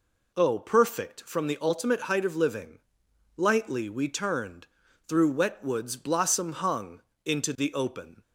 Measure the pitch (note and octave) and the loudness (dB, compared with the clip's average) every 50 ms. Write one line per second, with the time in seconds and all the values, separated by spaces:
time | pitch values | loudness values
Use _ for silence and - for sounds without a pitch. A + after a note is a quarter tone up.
0 | _ _ _ _ _ _ _ F3+ F3 C#3+ A#2 G2+ - - - A3+ A#3 A3+ - - | _ _ _ _ _ _ _ 2 2 2 2 -2 -4 4 6 6 6 6 2 -6
1 | G2 - - - - - - E3+ D#3 D3 D3 - D3+ D#3+ E3+ E3 - A#3+ B3 - | -8 -8 -12 -18 -18 -6 -4 -2 -2 -2 -4 0 0 0 0 0 0 0 0 0
2 | - - F#3+ G3 F#3+ F#3+ D#3+ D#3+ E3 C#3 G#2+ G#2+ E2+ D#2+ D#2 - _ _ _ _ | 0 -2 0 0 0 0 2 2 2 2 2 -4 -10 -12 -20 -20 _ _ _ _
3 | _ _ _ _ _ _ _ - F3 G3+ A3 A3+ G#3+ - C3+ B2 A2+ G#2 G#2 B2+ | _ _ _ _ _ _ _ 0 2 4 4 2 0 0 -4 -2 -2 -4 -2 -2
4 | C#3+ C#3+ C#3 - G3+ G3+ F3 C3 A2 F#2 E2+ E2+ E2+ _ _ _ _ _ _ _ | -4 -2 -2 -4 -4 -2 -2 -2 -4 -6 -12 -16 -20 _ _ _ _ _ _ _
5 | _ - D#3+ E3 E3 D3+ C3+ C#3+ F3+ G#3 G#3 - C3+ C3+ B2 A2+ A2+ B2 A#2+ - | _ 0 2 4 4 4 4 2 0 0 -2 -6 -4 -2 -2 -2 -4 -6 -10 -8
6 | _ C#3 E3 E3+ F#3 F3 - - F3 E3+ D3+ - F3 F#3 D#3+ A#2 G2+ F2 E2+ F2 | _ 0 0 2 2 2 2 0 0 -4 -6 -2 -2 0 0 -2 -4 -10 -14 -20
7 | _ _ _ _ _ D#3 D3+ D3 C#3 - C3+ C3+ C#3 C#3+ - C#3+ C3 B2+ - G#2 | _ _ _ _ _ -2 -2 0 0 -4 -2 -2 -2 -2 0 -2 -4 -2 -4 -8
8 | E2+ E2 E2 - _ _ | -14 -14 -20 -20 _ _